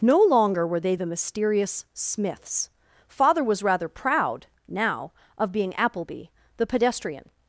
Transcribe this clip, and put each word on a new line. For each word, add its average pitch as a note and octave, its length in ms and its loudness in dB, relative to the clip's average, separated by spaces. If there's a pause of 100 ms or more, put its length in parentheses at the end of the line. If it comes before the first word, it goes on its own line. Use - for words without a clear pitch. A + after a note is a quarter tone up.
No C4 180 6
longer G#3+ 460 4
were E3+ 140 -2
they F#3 160 0
the F3+ 120 -2
mysterious G#3 760 -2 (100)
"Smiths." - 760 -6 (400)
Father D4+ 340 2
was G#3 180 0
rather F#3 280 0
proud, F#3 560 -2 (200)
now, E3+ 460 -4 (260)
of G3+ 140 -2
being F#3+ 240 -2
Appleby, E3+ 520 -4 (280)
the A3+ 100 -2
pedestrian. A3+ 640 -2 (180)